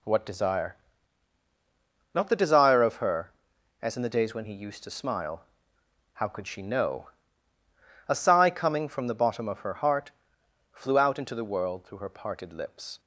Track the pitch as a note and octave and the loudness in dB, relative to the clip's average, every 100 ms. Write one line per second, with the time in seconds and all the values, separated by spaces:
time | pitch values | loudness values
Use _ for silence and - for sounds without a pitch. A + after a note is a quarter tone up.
0 | - G#2+ - F#2 G2 F#2+ E2+ - _ _ | 0 0 0 -4 -2 -2 -4 -10 _ _
1 | _ _ _ _ _ _ _ _ _ _ | _ _ _ _ _ _ _ _ _ _
2 | _ E3+ G3 G3 D#3+ D3+ C#3 B2 A#2 - | _ -4 0 2 6 8 8 8 4 2
3 | G#2+ E2 E2+ _ _ _ _ _ A2+ B2+ | -2 -2 -6 _ _ _ _ _ -6 -4
4 | A#2+ A#2 A2+ A2+ G#2+ G2+ G2+ - - - | -2 0 0 -4 -10 -10 -12 -12 -14 -8
5 | C3+ G2+ D#2 D#2+ _ _ _ _ _ _ | -4 -4 -6 -8 _ _ _ _ _ _
6 | _ - G#2+ - F#2+ - G2 B2+ F2+ C2 | _ -6 -6 -6 -12 -12 -6 -2 -2 -4
7 | - _ _ _ _ _ _ _ _ - | -12 _ _ _ _ _ _ _ _ -18
8 | - C#3 - F3 F3+ F3 E3 D3+ D3+ - | -6 0 4 6 6 2 -2 -2 -4 -6
9 | B2 A2+ A#2 G#2+ A2 G2 G2+ F#2 D3 C#3+ | -4 0 0 0 -8 -6 -8 -2 -2 -2
10 | - _ _ _ _ _ _ - C3 C3+ | -6 _ _ _ _ _ _ -10 2 4
11 | C#3 C3+ C3 A#2 A2 G2 F2+ F#2 - G2 | 4 0 -6 -6 -4 -2 -2 -6 -12 -12
12 | G2 - G#2+ F#2 F2+ E2 D2+ - - - | -12 -10 -10 -10 -10 -8 -10 -10 -16 -16